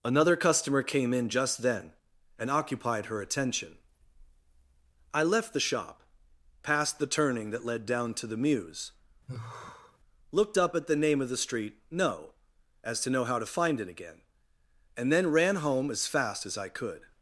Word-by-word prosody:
Another 150 +8 +5
customer 160 -5 +4
came 125 -2 0
in 125 -2 0
just 130 +2 +1
then, 110 -10 -1 0.5
and - - -4
occupied 130 -7 -1
her 110 -2 -5
attention. 125 +5 -2 1.4
I 150 - +3
left 225 +8 +2
the 145 - 0
shop, - - -1 0.6
passed 150 0 +2
the 145 - -1
turning 130 -9 0
that 115 +1 -6
led 115 -2 -4
down 120 -1 -2
to 120 - -5
the 110 0 -7
Mews, 130 - -1 1.4
looked 210 -1 +2
up 175 -2 +3
at 165 - -1
the 155 -2 +2
name 150 -1 +3
of 130 -2 -3
the 130 - -3
street, 110 -4 -3
no - - -2 0.5
as 115 -1 -2
to 130 - 0
know 130 -1 +2
how 120 0 0
to 110 - -5
find 170 -4 0
it 100 - -8
again, 90 - -16 0.7
and 125 +5 0
then 170 -1 +4
ran 175 +5 +5
home 145 -5 0
as - - 0
fast - - -1
as - - -5
I - - -6
could. 485 +1 -9
135 Hz, 170 wpm, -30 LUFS, 120-155 Hz, 1.4 s, Another